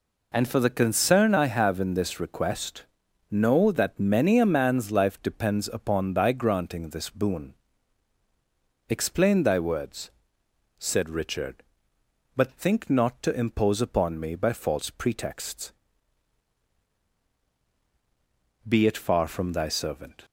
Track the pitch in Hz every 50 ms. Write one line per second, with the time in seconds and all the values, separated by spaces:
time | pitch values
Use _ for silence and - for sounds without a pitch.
0 | _ _ _ _ _ _ - 117 123 - - 139 120 120 - - 123 113 104 -
1 | - - 175 196 214 220 202 160 147 127 107 120 110 101 92 92 98 92 90 92
2 | 90 - - - 87 - - - 85 87 107 - - - _ - - _ _ _
3 | _ _ _ _ _ _ 104 104 110 113 131 160 202 220 180 - 101 95 _ -
4 | 101 101 104 113 143 190 220 247 233 208 165 139 131 127 127 127 110 101 107 101
5 | 98 98 - - - - - _ 117 107 104 104 101 - - 110 _ - 104 95
6 | 95 95 90 92 95 117 131 127 123 113 101 92 90 85 - 85 82 78 - 80
7 | - - _ 98 104 104 92 80 71 67 - _ _ _ _ _ _ _ _ _
8 | _ _ _ _ _ _ _ _ _ _ _ _ _ _ _ _ _ _ 113 -
9 | - - _ - 185 196 202 190 147 110 95 90 82 82 82 76 69 - - -
10 | - - _ _ _ _ _ _ _ _ _ _ _ _ _ _ - - - 98
11 | 85 80 80 80 78 - - 76 69 65 64 _ _ _ _ _ _ _ _ _
12 | _ _ _ _ _ _ _ - 131 - _ _ - 175 214 226 - - 143 127
13 | 117 123 - _ - 165 - 127 120 113 _ - 107 104 104 101 - - - 107
14 | 90 85 82 80 80 80 85 87 104 117 113 - - - 76 73 - - - -
15 | - 123 113 - - - - - - - - - - - _ _ _ _ _ _
16 | _ _ _ _ _ _ _ _ _ _ _ _ _ _ _ _ _ _ _ _
17 | _ _ _ _ _ _ _ _ _ _ _ _ _ _ _ _ _ _ _ _
18 | _ _ _ _ _ _ _ _ _ _ _ _ _ 110 113 110 107 107 - -
19 | - - 90 85 82 78 - - 92 90 85 85 78 76 - - - 78 73 -
20 | 80 80 _ - - _